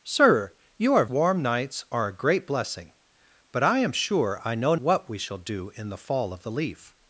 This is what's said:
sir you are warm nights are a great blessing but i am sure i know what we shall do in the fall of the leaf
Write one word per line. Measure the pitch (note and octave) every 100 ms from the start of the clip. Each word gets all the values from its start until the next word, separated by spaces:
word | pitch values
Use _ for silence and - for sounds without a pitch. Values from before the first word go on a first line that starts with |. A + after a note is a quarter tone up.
sir | - - C#4 B2+ G2 _ _ _
you | A#3+
are | C4 A2+
warm | B2+ E3+ F#3
nights | B2+ A#2+ C#3 - -
are | B2 G#2
a | F#2+
great | C3+ F#3+ -
blessing | C#3 A2 - E2 _ _ _ _ _ _
but | B2
i | D3 B3+
am | A3+
sure | - - F#3+ G#2+ G2
i | A2+
know | A2+ C3 E3
what | C#3 F#3 -
we | G#2
shall | - G2 F2
do | G#2 F#2+
in | - G#2+
the | F#2+
fall | - C3+ G#2
of | F2+
the | A2+
leaf | A#2 D3+ - - _